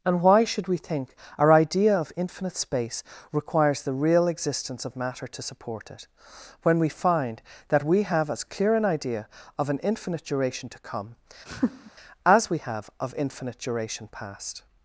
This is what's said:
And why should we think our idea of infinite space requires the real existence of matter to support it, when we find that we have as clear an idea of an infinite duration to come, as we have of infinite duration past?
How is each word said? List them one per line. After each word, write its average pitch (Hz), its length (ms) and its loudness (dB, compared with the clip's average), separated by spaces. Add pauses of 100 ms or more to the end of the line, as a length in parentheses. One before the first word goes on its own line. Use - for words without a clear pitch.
And 180 180 0
why 196 240 8
should 190 220 -6
we 180 100 0
think 143 360 -6 (240)
our 151 140 6
idea 185 460 6
of 160 180 -4
infinite 180 400 -6
space - 480 -4 (280)
requires 147 500 2
the 135 120 -4
real 165 340 4
existence 139 580 -6
of 123 100 -8
matter 127 300 -6
to - 160 -12
support - 480 -10
it, - 180 -18 (540)
when 165 160 4
we 160 120 2
find 147 520 -2 (280)
that 143 140 2
we 185 200 2
have 160 260 0
as 117 140 -6
clear 214 320 0
an 220 100 0
idea 131 420 -4 (300)
of 143 120 -2
an 139 100 0
infinite 185 440 -4
duration 131 460 -4
to - 100 -16
come, 113 360 -10 (1120)
as 214 240 6
we 160 80 0
have 110 400 -10
of 127 180 -6
infinite 131 420 -6
duration 113 500 -6
past? - 560 -14 (200)